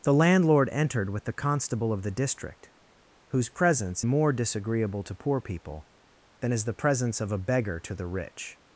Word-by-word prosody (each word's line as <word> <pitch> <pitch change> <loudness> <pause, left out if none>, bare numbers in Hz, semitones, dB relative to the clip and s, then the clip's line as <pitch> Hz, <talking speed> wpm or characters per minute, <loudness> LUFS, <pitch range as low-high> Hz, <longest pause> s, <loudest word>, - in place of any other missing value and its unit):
The 140 - +4
landlord 160 -4 +6
entered 125 -10 -1
with 105 +1 -7
the 115 - -4
constable 125 -6 -1
of 100 - -4
the 105 - -4
district, 130 +7 -4 0.6
whose 125 -3 0
presence 120 - +2
more 145 +3 +3
disagreeable 110 -3 -1
to 100 - -10
poor 140 +5 -1
people 80 -7 -11 0.5
than 120 - -2
is 115 -2 0
the 115 - -3
presence 125 -5 0
of 105 -1 -4
a 105 - -1
beggar 105 -3 -1
to 105 - -8
the 90 -2 -8
rich. 90 0 -9
115 Hz, 180 wpm, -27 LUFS, 100-140 Hz, 0.6 s, landlord